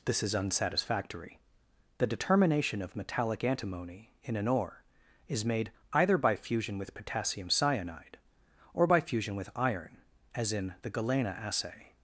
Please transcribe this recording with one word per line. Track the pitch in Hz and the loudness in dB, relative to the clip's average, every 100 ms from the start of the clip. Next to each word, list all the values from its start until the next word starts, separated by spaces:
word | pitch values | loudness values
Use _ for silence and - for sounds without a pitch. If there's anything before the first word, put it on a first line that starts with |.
This | - 117 | -2 -2
is | 107 | 0
unsatisfactory. | 101 98 - 101 - - 107 - 87 - - _ _ _ _ _ _ | 0 0 0 0 -2 -2 -2 -2 -10 -12 -18 _ _ _ _ _ _
The | 120 | 0
determination | 113 - 196 180 151 - 107 | 0 4 6 6 4 0 -2
of | 92 | -6
metallic | - 98 - 113 110 | -6 -4 -2 -2 0
antimony | 120 131 101 90 87 90 110 _ | 0 0 -4 -6 -10 -14 -20 _
in | - | -6
an | 110 107 | -2 2
ore | 127 92 - _ _ _ _ - | 2 0 -8 _ _ _ _ -6
is | 131 | -2
made | 113 113 110 - _ | 0 0 -2 -8 _
either | 147 185 180 | 2 4 4
by | 127 | 4
fusion | 104 - 117 104 101 | 2 0 -2 0 -6
with | 98 | -6
potassium | - 104 113 - - 90 | -10 -6 -4 -4 -6 -2
cyanide | - 143 127 87 80 - - _ _ _ _ - | 2 2 0 -4 -10 -16 -20 _ _ _ _ -10
or | - 170 | 2 6
by | 175 | 6
fusion | - 117 107 98 | 4 -2 -2 -6
with | 95 | -6
iron, | - 127 95 80 - _ _ _ | -2 0 0 -6 -20 _ _ _
as | - 110 | -4 -2
in | 104 95 - | -2 -4 -6
the | 113 | -6
galena | 107 113 135 110 90 | -4 0 0 0 -4
assay. | 107 - 87 - - _ | -4 -4 -6 -14 -20 _